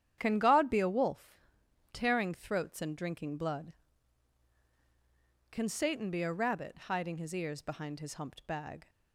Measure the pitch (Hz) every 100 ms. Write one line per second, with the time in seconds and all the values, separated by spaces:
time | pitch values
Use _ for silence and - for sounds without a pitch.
0 | _ _ 226 214 226 285 285 220 185 214
1 | 226 143 - - _ _ _ _ _ -
2 | 240 240 190 170 - 202 160 - 156 151
3 | 175 170 151 147 165 143 160 - _ _
4 | _ _ _ _ _ _ _ _ _ _
5 | _ _ _ _ _ - 226 - 302 269
6 | 208 175 170 170 233 190 151 - - 185
7 | 170 165 160 185 165 147 - 143 151 147
8 | 151 - 143 - - 151 147 160 - _
9 | _